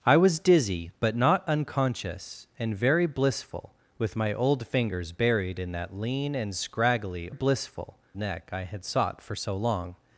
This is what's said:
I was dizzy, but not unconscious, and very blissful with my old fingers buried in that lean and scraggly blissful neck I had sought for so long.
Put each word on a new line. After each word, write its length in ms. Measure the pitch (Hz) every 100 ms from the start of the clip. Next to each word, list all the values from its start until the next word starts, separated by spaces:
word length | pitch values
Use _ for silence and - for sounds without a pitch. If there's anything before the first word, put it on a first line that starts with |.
I 120 | - 151
was 220 | 185 160
dizzy, 520 | - 175 107 85 85 _
but 160 | 113
not 280 | 117 127 180 -
unconscious, 1000 | 151 147 - 131 117 92 87 - - - _
and 200 | 113 101
very 280 | 123 165
blissful 720 | 175 139 135 - - - - _ _ _
with 160 | 113
my 180 | 110 107
old 320 | 104 127 139
fingers 460 | 120 131 117 90 82
buried 480 | 85 120 113 92 92
in 140 | 90
that 200 | 85 87
lean 440 | 98 113 135 143 143
and 180 | 104
scraggly 760 | 92 - - 120 120 101 90 85
blissful 720 | - 135 131 - - - _ _ 98
neck 320 | 104 85 -
I 140 | 95
had 180 | 92 104
sought 380 | - 131 104 -
for 160 | - 104
so 180 | -
long. 400 | 98 117 101 87 90 _